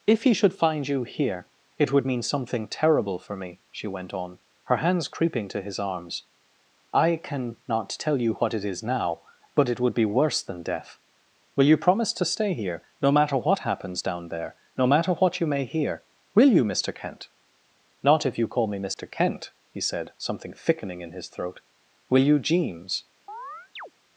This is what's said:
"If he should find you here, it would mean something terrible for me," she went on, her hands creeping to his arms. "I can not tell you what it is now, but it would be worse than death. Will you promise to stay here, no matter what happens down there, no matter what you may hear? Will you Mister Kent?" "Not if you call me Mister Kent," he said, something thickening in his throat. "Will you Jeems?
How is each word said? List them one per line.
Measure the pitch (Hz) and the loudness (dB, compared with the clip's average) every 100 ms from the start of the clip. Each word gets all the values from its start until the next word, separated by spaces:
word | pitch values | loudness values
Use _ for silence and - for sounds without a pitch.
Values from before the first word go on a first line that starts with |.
| - | 4
"If | 220 | 4
he | 254 | 4
should | - 202 | 6 4
find | - 160 156 135 | 4 2 2 -2
you | 139 | -2
here, | 117 - 131 90 - _ _ - | -2 -2 0 -2 -8 _ _ -2
it | 143 | 2
would | 139 | 4
mean | 131 123 | 2 -2
something | - 143 127 117 107 | -2 -4 -2 -4 -4
terrible | - 160 143 101 92 | 2 4 4 2 -6
for | - | -8
me," | 98 92 90 _ | -10 -10 -12 _
she | - 107 | -10 -6
went | 95 92 | -6 -6
on, | 95 90 90 _ _ | -8 -8 -12 _ _
her | - 120 | 0 0
hands | 160 185 147 | 2 0 -2
creeping | - 165 131 101 | -2 0 0 -4
to | 104 | -6
his | 98 98 | -6 -6
arms. | 101 90 87 - _ _ _ _ _ _ _ | -4 -4 -6 -12 _ _ _ _ _ _ _
"I | 135 165 165 | 0 2 0
can | - 143 123 113 - | -4 -6 -6 -8 -4
not | 113 98 | -4 -4
tell | - - 139 | -6 -2 0
you | 117 | 0
what | 107 113 | 0 0
it | 110 | 0
is | 101 90 | -4 -4
now, | 110 123 90 82 _ _ _ | -4 -2 -2 -4 _ _ _
but | - 127 | 2 2
it | 120 | 2
would | 123 | 0
be | 113 | 2
worse | 107 110 151 - | 2 4 2 -2
than | - 87 | -8 -8
death. | 85 85 - - _ _ _ _ _ - | -4 -6 -8 -20 _ _ _ _ _ 2
Will | |
you | 139 156 | 4 4
promise | 180 202 226 | 4 2 -2
to | - | -2
stay | 185 - 208 | -4 -2 -2
here, | 143 98 85 _ _ | -2 -4 -6 _ _
no | 139 | 2
matter | 147 147 | 4 2
what | 135 127 190 | 0 0 0
happens | 120 98 95 92 | -2 -4 -6 -6
down | 95 87 82 | -4 -6 -6
there, | 82 82 - _ - | -8 -8 -12 _ 0
no | 127 | 4
matter | 147 165 | 4 2
what | 170 185 - | 2 0 0
you | 160 | -2
may | 143 | -2
hear? | 131 160 120 82 _ _ _ | -2 -2 -2 -4 _ _ _
Will | - 277 | 6 8
you | 196 | 6
Mister | 107 92 - | 4 0 -4
Kent?" | - 82 - - _ _ _ _ _ _ _ | -8 -12 -12 -20 _ _ _ _ _ _ _
"Not | 135 156 | 4 4
if | 135 117 | 2 0
you | 110 | 0
call | - 107 | 0 0
me | 101 | -2
Mister | 98 - | -4 -8
Kent," | - - 175 151 - _ _ | -12 -2 -2 -2 -12 _ _
he | 101 | -8
said, | - 90 82 _ | -6 -6 -8 _
something | - 104 92 | -8 -8 -8
thickening | - - 160 101 90 | -4 -2 -2 -4 -8
in | 85 | -10
his | 87 - | -12 -12
throat. | - 90 - _ _ _ _ _ | -8 -8 -8 _ _ _ _ _
"Will | 131 | 2
you | 139 147 | 4 2
Jeems? | 113 175 135 82 92 - _ _ - 453 539 605 1077 - - _ _ | 2 0 0 -6 -8 -10 _ _ -16 -14 -12 -14 -16 -18 -18 _ _